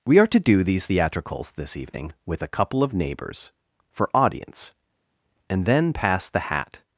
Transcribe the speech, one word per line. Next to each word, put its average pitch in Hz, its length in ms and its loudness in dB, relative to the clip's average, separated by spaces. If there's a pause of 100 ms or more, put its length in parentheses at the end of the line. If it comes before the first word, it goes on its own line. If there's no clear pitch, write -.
We 143 140 6
are 214 100 8
to 233 120 4
do 104 240 6
these 95 240 0
theatricals 80 720 -2
this 73 200 -8
evening 69 360 -10 (120)
with 82 200 -6
a - 100 -10
couple 131 300 0
of 135 100 -4
neighbors - 560 -6 (400)
for - 240 -2
audience, - 580 -2 (760)
and 95 180 -2
then 151 260 2
pass 95 400 -2
the - 180 -4
hat. - 360 -6 (140)